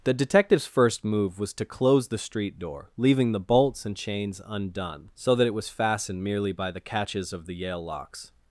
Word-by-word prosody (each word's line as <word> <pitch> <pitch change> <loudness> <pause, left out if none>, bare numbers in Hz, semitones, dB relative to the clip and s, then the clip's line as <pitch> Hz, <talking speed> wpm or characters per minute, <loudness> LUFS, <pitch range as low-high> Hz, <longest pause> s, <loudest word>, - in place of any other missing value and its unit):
The 130 - +2
detective's 145 +4 +5
first 120 -3 +3
move 105 -3 0
was 100 -1 -5
to - - -5
close 130 -1 +3
the 110 - -4
street 105 -3 -5
door, - - -11
leaving 130 -1 +4
the 105 - -1
bolts 120 +7 +3
and 105 -1 -5
chains 100 0 -5
undone, 95 -5 -8
so 130 -1 +2
that 125 0 +5
it 120 - 0
was 110 -1 -5
fastened 110 -4 -2
merely 100 0 -1
by 95 0 -5
the 95 - -12
catches 100 -2 -4
of 90 -4 -10
the 90 - -9
Yale 90 -1 -7
locks. - - -11
105 Hz, 205 wpm, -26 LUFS, 95-120 Hz, -, detective's